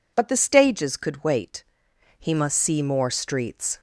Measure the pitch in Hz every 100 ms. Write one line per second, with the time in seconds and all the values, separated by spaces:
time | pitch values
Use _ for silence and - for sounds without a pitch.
0 | _ - 226 262 - 277 277 202 143 -
1 | 160 139 156 131 87 - _ _ _ _
2 | _ _ - 156 147 - - 151 139 135
3 | 127 - - 135 117 - - -